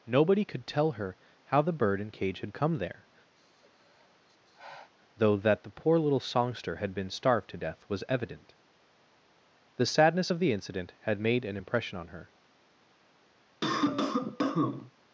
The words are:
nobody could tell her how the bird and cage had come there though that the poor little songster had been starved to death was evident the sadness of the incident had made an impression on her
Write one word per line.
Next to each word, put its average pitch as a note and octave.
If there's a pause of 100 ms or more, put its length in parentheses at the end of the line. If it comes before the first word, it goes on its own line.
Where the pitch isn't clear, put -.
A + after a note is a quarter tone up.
nobody D#3+
could B2+
tell D3+
her G#2 (280)
how C#3+
the E3+
bird G#2
and G#2+
cage F#2+
had G#2
come D#3
there F2+ (2000)
though G#2+
that G2+
the G#2
poor E3
little C#3+
songster A#2+
had G2
been F#2+
starved A#2+
to F#2
death E2+
was G2
evident F2 (1200)
the B2
sadness E3
of F3
the E3+
incident F#2+
had G#2+
made A#2
an G2+
impression G2+
on E2
her E2 (2750)